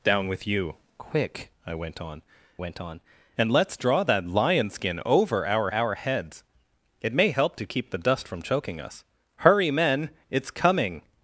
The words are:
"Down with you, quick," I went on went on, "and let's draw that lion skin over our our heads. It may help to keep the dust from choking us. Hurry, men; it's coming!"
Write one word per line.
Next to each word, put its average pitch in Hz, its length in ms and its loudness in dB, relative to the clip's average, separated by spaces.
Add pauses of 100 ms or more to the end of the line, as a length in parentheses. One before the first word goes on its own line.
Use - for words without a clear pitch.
"Down 101 240 2
with 95 200 -4
you, 98 300 -2 (200)
quick," - 540 -6 (120)
I 85 120 -8
went 82 260 -8
on 78 220 -12 (340)
went 87 240 -8
on, 85 200 -10 (380)
"and 113 120 2
let's 156 280 2
draw 139 240 2
that 101 240 2
lion 113 420 2
skin 90 380 -6
over 127 400 2
our 101 260 0
our 110 220 0
heads. 107 500 -6 (560)
It 113 140 -4
may 175 180 4
help 139 240 0
to 107 100 -6
keep - 260 -6
the 92 60 -4
dust 127 300 0
from 87 140 -8
choking 92 400 -4
us. - 240 -16 (300)
Hurry, 180 360 4
men; 151 380 2 (200)
it's 131 220 -2
coming!" 123 520 2 (200)